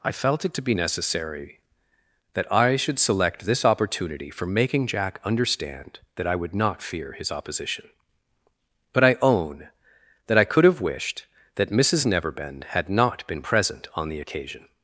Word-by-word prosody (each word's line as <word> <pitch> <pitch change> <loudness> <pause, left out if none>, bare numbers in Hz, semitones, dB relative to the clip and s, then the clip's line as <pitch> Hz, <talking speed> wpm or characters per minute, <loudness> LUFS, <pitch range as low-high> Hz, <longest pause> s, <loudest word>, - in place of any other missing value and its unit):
I - - -1
felt 140 +6 -1
it 185 - -3
to 140 - -4
be 125 -3 +1
necessary 80 -5 -2 0.7
that - - -4
I 125 +3 +5
should 135 0 -1
select 90 -2 +2
this 120 +4 0
opportunity 90 -9 0
for 90 - -7
making 125 +8 +1
Jack 100 -4 -3
understand 110 - -2 0.2
that 90 - -5
I 90 0 0
would 85 +2 -7
not 105 -2 0
fear - - -8
his - - -5
opposition; - - -6 1.0
but 130 - +4
I 130 -1 +8
own 85 - +2 0.6
that 110 - +3
I 105 - +8
could 160 +10 +3
have 180 0 +7
wished - - -4 0.3
that - - -1
Missus 140 +5 +4
Neverbend 75 - -3
had - - -2
not 120 +5 +1
been - - -7
present - - 0
on 80 0 -4
the 75 -1 -8
occasion. 75 - -10
105 Hz, 165 wpm, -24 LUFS, 85-130 Hz, 1.0 s, I